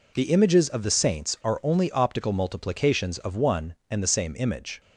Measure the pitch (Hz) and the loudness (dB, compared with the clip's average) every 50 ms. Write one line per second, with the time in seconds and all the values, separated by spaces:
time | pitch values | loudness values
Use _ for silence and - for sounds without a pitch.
0 | _ _ _ 131 131 - 156 190 214 190 170 180 156 135 - 120 107 104 - - | _ _ _ -4 0 4 6 6 6 6 6 4 4 4 -4 -4 -2 0 0 2
1 | - 135 85 76 76 - - _ - 113 110 - - 147 165 180 185 - - 135 | 2 0 0 -2 -6 -8 -8 _ -2 -4 -4 -2 0 0 2 2 0 0 0 0
2 | 123 120 - 123 - 110 101 95 95 90 - 90 - 95 90 - - 143 135 - | 0 0 -2 -4 -2 -2 0 0 -2 -2 -4 -6 -6 -6 -4 2 2 2 2 2
3 | 95 90 85 - - 104 92 104 139 143 98 80 78 82 - _ _ _ 113 104 | -2 -4 -6 -6 -6 -6 -2 0 0 0 0 0 -4 -8 -12 _ _ _ -4 -2
4 | 95 87 - 110 90 80 71 - 127 123 85 60 - - - - _ _ _ | 0 0 0 -2 -2 -4 -4 -4 -2 -2 -2 -4 -8 -14 -16 -16 _ _ _